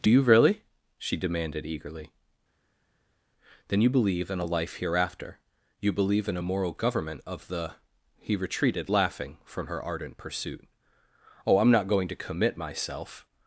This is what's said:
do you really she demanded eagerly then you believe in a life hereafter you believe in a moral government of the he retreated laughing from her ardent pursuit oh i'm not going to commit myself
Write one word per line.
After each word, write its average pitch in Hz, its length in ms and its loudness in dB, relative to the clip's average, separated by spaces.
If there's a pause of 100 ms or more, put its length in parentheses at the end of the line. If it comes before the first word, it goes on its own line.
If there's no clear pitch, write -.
do - 80 2
you 120 140 6
really 131 420 6 (340)
she - 200 -4
demanded 80 500 -4
eagerly 78 460 -8 (1600)
then 101 120 2
you 123 100 6
believe 98 400 2
in 92 80 -2
a 90 60 -2
life 85 320 -2
hereafter 90 640 -2 (400)
you 101 120 2
believe 101 360 0
in 92 80 -4
a 87 60 -4
moral 92 320 -2
government 85 520 -4
of 90 220 -10
the 85 280 -6 (440)
he 107 180 -2
retreated 92 540 -2
laughing 90 560 -2
from 85 220 -10
her 82 160 -8
ardent 78 340 -8
pursuit - 500 -10 (800)
oh 101 120 6
i'm 117 120 6
not 104 160 4
going 95 220 2
to 90 80 -6
commit 95 400 -2
myself 76 680 -10 (200)